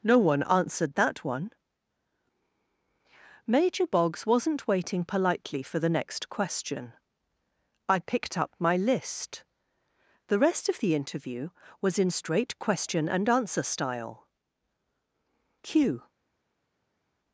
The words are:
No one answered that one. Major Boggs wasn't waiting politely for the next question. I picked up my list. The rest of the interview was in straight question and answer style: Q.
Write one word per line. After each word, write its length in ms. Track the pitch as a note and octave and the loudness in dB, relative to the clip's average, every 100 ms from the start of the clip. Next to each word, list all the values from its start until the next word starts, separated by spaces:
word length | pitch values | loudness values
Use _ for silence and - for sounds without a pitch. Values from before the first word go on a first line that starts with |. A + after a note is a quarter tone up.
No 140 | G#3+ B3 | 6 6
one 260 | F3+ C#3+ | 6 4
answered 520 | - F#3 E3 - D#3 | 4 2 2 -2 -2
that 280 | E3+ A#3+ - | 2 0 0
one. 280 | C#3 B2+ G3 _ _ _ _ _ _ _ _ _ _ _ _ _ _ _ _ - - - - | -6 -4 -6 _ _ _ _ _ _ _ _ _ _ _ _ _ _ _ _ -20 -20 -12 0
Major 400 | B3 F4+ - F4+ | 4 2 2 2
Boggs 380 | F3+ E3+ E3 | 2 2 0
wasn't 420 | - A#3+ D#4+ D4 - | 0 2 2 -2 0
waiting 360 | F#3+ E3+ F3+ | 0 0 -4
politely 600 | E3+ G3 F#3 F3 - C#3 | -2 0 0 0 -4 -8
for 160 | - E3 | -6 -2
the 100 | E3 | 0
next 400 | D#3+ - - - | 0 -2 -10 -10
question. 640 | - F#3+ - - B2+ B2 - _ _ _ _ _ _ _ _ - | -6 -4 -4 -8 -8 -10 -18 _ _ _ _ _ _ _ _ 0
I 100 | F#3 | 0
picked 380 | - B3 - F3+ | 0 -4 -2 -4
up 180 | D3+ _ | -4 _
my 180 | E3+ F3+ | 0 2
list. 680 | G#3 A3 - - - - _ _ _ _ _ _ _ _ _ | 2 0 -2 -12 -12 -14 _ _ _ _ _ _ _ _ _
The 120 | G3+ | 2
rest 300 | D4 F#4 - | 2 2 -4
of 100 | F4+ | -2
the 160 | G3 | 0
interview 540 | D#3 C#3 D3+ C3 B2 D3+ _ - - | 0 -2 -8 -8 -8 -10 _ -20 -2
was 180 | G3 F3+ | -2 2
in 100 | F#3 | 0
straight 520 | - - E3+ B3 - | 0 -2 -2 -2 -4
question 500 | - F#3 - E3+ D#3 | -2 -2 0 -2 0
and 180 | F#3 G#3 | 0 2
answer 360 | B3 A3 - | 0 0 -4
style: 640 | - - C#3 A#2+ A2+ A#2 _ _ _ _ _ _ _ _ _ _ _ _ _ _ | -4 -4 -4 -4 -8 -14 _ _ _ _ _ _ _ _ _ _ _ _ _ _
Q. 400 | - D#4 B3+ A#2+ - _ _ _ _ _ _ _ _ _ _ _ _ | -2 2 2 -2 -10 _ _ _ _ _ _ _ _ _ _ _ _